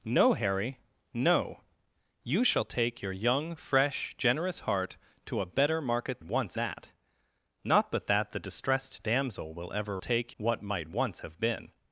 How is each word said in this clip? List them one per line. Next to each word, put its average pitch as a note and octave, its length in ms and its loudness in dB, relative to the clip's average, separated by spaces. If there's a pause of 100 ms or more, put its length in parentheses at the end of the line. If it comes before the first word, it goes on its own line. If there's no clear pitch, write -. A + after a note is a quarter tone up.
"No, E3+ 300 4
Harry, G#2 460 0 (340)
no; A#2+ 480 2 (600)
you D#3 200 0
shall B2+ 220 2
take A#2+ 380 -2
your F#2+ 80 -4
young B2+ 440 0
fresh - 640 0
generous D#3 440 0
heart F#2+ 360 0 (300)
to A2+ 140 -2
a F#2+ 40 0
better C#3+ 340 2
market B2 440 -2
once G#2 320 -2
that; - 360 -4 (720)
not E3+ 280 4
but - 160 -2
that G#2 240 2
the G2+ 80 -4
distressed - 640 -2
damsel A2 500 -2
will E2+ 200 -8
ever G2+ 260 -2
take A#2+ 380 -2
what A2 280 0
might F#2 240 -2
once G#2+ 320 -2
have - 200 -10
been." A2+ 300 0 (220)